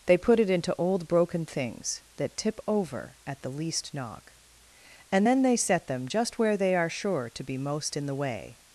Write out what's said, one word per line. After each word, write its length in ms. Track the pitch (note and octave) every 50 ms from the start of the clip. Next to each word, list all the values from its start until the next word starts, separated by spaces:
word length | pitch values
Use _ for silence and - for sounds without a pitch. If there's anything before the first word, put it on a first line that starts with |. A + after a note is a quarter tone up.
| _
They 120 | - F3+
put 220 | F3 - - A#3 A3+
it 100 | A3+ F#3
into 260 | F#3+ F3 D#3+ - -
old 320 | - E3 F3+ F#3+ F#3 E3
broken 380 | - F3 E3+ E3+ E3+ - E3+ D#3+
things 580 | - - D3+ C3 A#2 - - - - - - - - -
that 200 | - D3 - -
tip 220 | - - A3 A3 - -
over 500 | - G#3+ G#3 F#3+ C#3+ C3 A2 - - - - _
at 160 | - C#3 -
the 80 | - C3+
least 440 | C3 D3 E3 E3 D#3 - - - -
knock, 400 | C#3+ B2+ A2 F#2 - - - - - _ - - - - - - - - - - - - _
and 160 | - F#3+ G#3
then 180 | A#3 B3+ C4+ C4
they 140 | B3+ A#3+
set 300 | A3 - - F#3 E3 -
them 200 | - C3 B2+ B2+
just 320 | C3 - G#3+ A#3+ - - -
where 180 | A3+ G#3+ G#3+
they 180 | F#3+ G3 F#3 F#3
are 140 | F3 E3+ E3
sure 400 | - - - G3+ F#3 C#3+ A#2+ A2+
to 140 | - - C#3
be 140 | C3 C3+ C3
most 380 | C3+ C#3+ D3 D3+ C#3+ - -
in 100 | D3+ C#3+
the 80 | C#3+ C#3
way. 440 | C3+ C#3+ C3+ A#2 G2 C2 B1 A#2 - - -